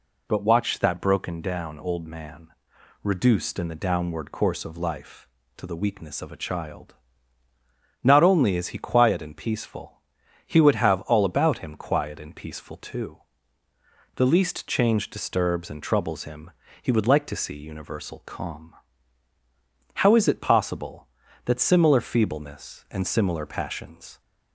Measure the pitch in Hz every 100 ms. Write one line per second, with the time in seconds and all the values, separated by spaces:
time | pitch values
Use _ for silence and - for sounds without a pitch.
0 | _ _ _ 107 107 117 - - 95 87
1 | 98 98 - 85 90 90 82 76 90 87
2 | 80 80 78 73 82 _ _ _ _ _
3 | 104 95 123 101 - - 85 82 92 87
4 | 87 82 76 - 98 82 82 82 85 76
5 | - - _ _ _ - 87 85 101 -
6 | 80 - 78 76 - 90 78 73 - _
7 | _ _ _ _ _ _ _ _ _ _
8 | 135 143 175 185 117 90 87 98 - 123
9 | 117 87 78 76 113 110 - - 78 _
10 | _ _ _ _ _ 165 147 117 113 95
11 | - 113 98 139 156 - 80 76 - 85
12 | 76 76 78 - 82 - - 85 - 123
13 | 98 78 _ _ _ _ _ _ _ _
14 | _ - 131 170 180 - - - 120 110
15 | - - - 92 90 87 85 76 - 107
16 | 87 78 - 76 82 _ _ - - 113
17 | 107 139 - - - 73 76 78 78 76
18 | - - - - 92 78 80 - _ _
19 | _ _ _ _ _ _ _ _ _ -
20 | 196 233 180 117 - 113 - 82 73 73
21 | _ _ _ _ - 123 - 180 160 135
22 | - 120 98 78 76 73 - - _ 101
23 | 92 - 98 82 76 - 73 - 76 82
24 | - - _ _ _